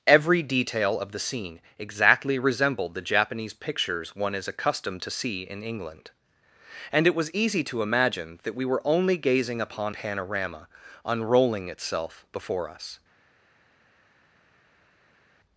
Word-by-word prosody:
Every 160 +4 +8
detail 125 -7 0
of 100 0 -7
the 105 - -7
scene 90 -10 -5 0.2
exactly 105 +6 +5
resembled 135 -8 +1
the 95 - -5
Japanese 105 +3 +1
pictures 80 -1 -3
one 100 0 -2
is 95 -2 -5
accustomed 90 -2 -3
to - - -6
see 100 -8 -3
in 100 +2 -11
England; 105 -9 -9 0.8
and 155 +2 +4
it 175 - +7
was 160 -1 -2
easy 205 -5 +2
to 120 -3 -3
imagine 105 -7 +1
that - - -5
we 130 +1 -3
were 130 0 0
only 180 +5 +3
gazing 125 -6 +1
upon 105 -1 -4
panorama, 100 -5 -5 0.4
unrolling 115 -4 +2
itself 80 -1 -6
before - - -5
us. - - -12
110 Hz, 130 wpm, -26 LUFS, 100-135 Hz, 0.8 s, Every